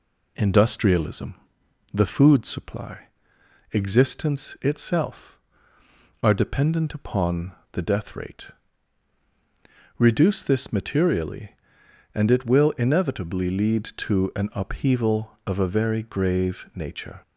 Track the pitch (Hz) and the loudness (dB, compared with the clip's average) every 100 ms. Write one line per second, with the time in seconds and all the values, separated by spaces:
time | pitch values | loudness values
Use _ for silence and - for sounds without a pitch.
0 | _ _ _ - 101 101 110 - 101 90 | _ _ _ -2 4 4 4 2 2 2
1 | 78 - - - _ _ _ _ _ 101 | 0 -8 -10 -12 _ _ _ _ _ -2
2 | 101 - 143 139 - - - - - - | 0 4 6 6 0 -10 -10 -12 -12 -16
3 | - _ _ _ _ _ _ 107 98 107 | -20 _ _ _ _ _ _ -2 2 4
4 | 135 - 156 143 - - 135 151 - 175 | 4 2 -2 -4 -6 -4 -4 -4 -4 -2
5 | 143 - - _ _ _ _ _ _ _ | -2 -8 -20 _ _ _ _ _ _ _
6 | _ _ 113 101 107 135 147 165 156 - | _ _ 2 2 0 0 0 0 -4 -6
7 | - 104 87 87 87 - _ - 85 101 | -4 0 0 -2 -6 -12 _ -6 -2 -2
8 | - - - - - - _ _ _ _ | -2 -12 -12 -14 -20 -20 _ _ _ _
9 | _ _ _ _ _ _ _ _ _ _ | _ _ _ _ _ _ _ _ _ _
10 | 117 113 180 - - 135 - 104 - 143 | 2 6 2 2 -2 -2 0 -4 -2 0
11 | 175 98 78 98 107 _ _ _ _ _ | 0 0 -4 -8 -14 _ _ _ _ _
12 | _ - 107 127 117 131 151 - 120 156 | _ -2 2 2 4 2 2 0 0 2
13 | 165 - 85 92 90 95 107 113 104 - | 0 -4 -6 -2 -2 0 0 0 -4 -10
14 | - 98 95 - 101 104 95 - 135 123 | 0 0 0 -2 -4 -4 -6 -2 0 2
15 | 113 110 107 _ - 92 92 107 113 110 | 0 0 -4 _ -6 -2 0 0 0 -2
16 | 110 98 95 92 92 90 - 92 76 - | -4 -2 0 2 0 -4 -12 -10 -10 -10
17 | - 50 _ | -14 -18 _